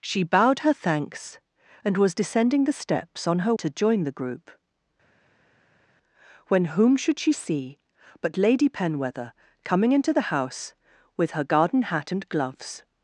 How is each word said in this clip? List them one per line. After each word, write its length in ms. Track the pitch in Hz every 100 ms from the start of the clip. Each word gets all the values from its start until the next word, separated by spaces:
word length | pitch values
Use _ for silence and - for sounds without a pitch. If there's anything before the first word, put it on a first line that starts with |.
She 220 | - 202
bowed 360 | 170 185 233 269
her 140 | 311
thanks 640 | 294 185 151 147 - - - _ _ _ -
and 120 | 208
was 200 | 190 196
descending 500 | - 202 233 240 285
the 80 | 277
steps 540 | - - 151 - - 170
on 120 | 175
her 140 | 196
to 160 | 226 160
join 340 | - 208 220
the 80 | 143
group, 400 | 131 127 120 - _ _ _ _ _ _ _ _ _ _ _ _ _ _ _ _ _ - - _
when 280 | 190 175 156
whom 200 | 233 269
should 220 | - 302
she 140 | -
see 460 | 294 - 151 131 - _ _ - -
but 160 | 160 170
Lady 320 | 202 254 285
Penwether 640 | - 175 151 131 131 120 _ _ _
coming 280 | - 185 226
into 200 | 285 277
the 200 | 302 -
house 420 | 147 127 - - _ _ _ _ -
with 160 | 165
her 120 | 160
garden 380 | 139 156 170 262
hat 300 | 233 160 -
and 160 | 185 -
gloves. 560 | 185 131 131 - - _ _